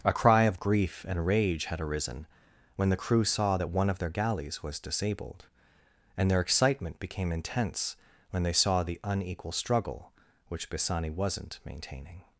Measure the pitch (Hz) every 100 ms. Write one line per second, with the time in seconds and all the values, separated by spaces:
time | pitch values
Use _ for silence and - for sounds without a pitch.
0 | 101 - 120 110 110 92 101 104 95 -
1 | 92 90 85 107 101 82 - 82 78 76
2 | 67 62 78 _ _ _ _ - 98 92
3 | - 117 104 - 101 95 82 90 98 90
4 | 85 82 110 98 73 - 76 73 - -
5 | 104 101 64 - - _ _ _ _ _
6 | _ - 95 92 90 - 135 139 82 -
7 | 90 - 90 82 - 123 104 - - -
8 | _ _ _ 92 87 82 101 92 90 87
9 | 104 98 90 87 85 - - 120 - 62
10 | - _ _ _ _ 82 - 80 - 85
11 | 80 80 98 - - - - 67 - 67
12 | 69 90 -